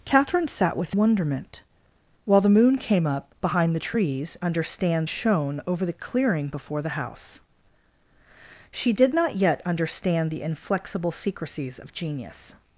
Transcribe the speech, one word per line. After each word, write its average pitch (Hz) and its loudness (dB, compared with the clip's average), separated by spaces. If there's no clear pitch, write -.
Catherine 285 4
sat - 0
with 160 -4
wonderment, 196 0
while 196 6
the 202 4
moon 240 6
came 180 2
up 139 -4
behind 170 2
the 160 0
trees 151 -2
understand 165 -2
shone 147 0
over 180 -2
the 170 -2
clearing 202 -2
before 147 -6
the 151 -4
house. - -8
She - 0
did 254 6
not 330 0
yet 175 2
understand 165 0
the 156 -8
inflexible 170 -2
secrecies 147 -6
of - -18
genius. 147 -8